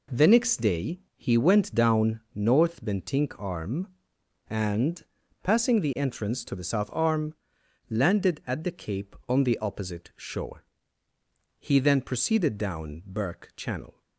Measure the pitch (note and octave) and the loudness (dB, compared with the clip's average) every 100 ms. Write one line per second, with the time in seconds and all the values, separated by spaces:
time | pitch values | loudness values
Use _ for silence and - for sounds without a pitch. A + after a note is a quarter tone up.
0 | _ A#2+ D#3+ A#3 A#3+ - A2 E2 G2+ F3+ | _ 4 6 6 4 0 0 0 -2 -6
1 | _ _ - A#2 C#3+ G#3 G3 A2 A#2 A2 | _ _ 2 4 6 4 2 2 4 4
2 | A2 A2 _ G#2+ G#2 C3+ E3 - G#2+ G2 | 2 -2 _ -2 2 4 2 0 -4 -4
3 | - C3+ D3 - G2+ E2+ E2+ D3 G3 _ | -2 -2 -2 -4 -6 -4 -4 -4 -6 _
4 | _ _ _ _ _ A2 G#2+ G#2 C#3 F3 | _ _ _ _ _ -2 0 0 -2 -4
5 | - _ _ _ - A3+ - A#3 D3+ B2+ | -16 _ _ _ -2 0 2 0 0 -2
6 | C#3 - G#2 B2 - F2+ F2 A2 G#2 D#3+ | -4 -2 -4 -4 -6 -8 -4 -4 -4 -2
7 | D#3+ D#3 D3+ - _ _ _ _ _ A2 | 0 0 -4 -10 _ _ _ _ _ 0
8 | D3 G#3 F#3 D#3+ - C#3+ E3 - - G2 | 2 2 0 -2 -6 -4 -4 -8 -6 -6
9 | G2+ - - C3 B2+ A#2 G#2+ - F2+ F2 | -6 -16 -2 2 2 0 -2 -4 -8 -8
10 | - _ - G2+ C#2 - _ _ _ _ | -12 _ -8 -6 -6 -10 _ _ _ _
11 | _ _ _ _ _ _ - C#3 C3+ C#3 | _ _ _ _ _ _ 0 2 4 2
12 | C3 B2+ - A3 E3 G#2 G2+ E2 D#2 D2+ | 0 -4 0 0 0 -2 -4 -4 -6 -10
13 | G2 G2 F#2+ E2+ - - - F2+ A#1 _ | -8 -4 -4 -6 -16 -10 -6 -6 -8 _
14 | _ | _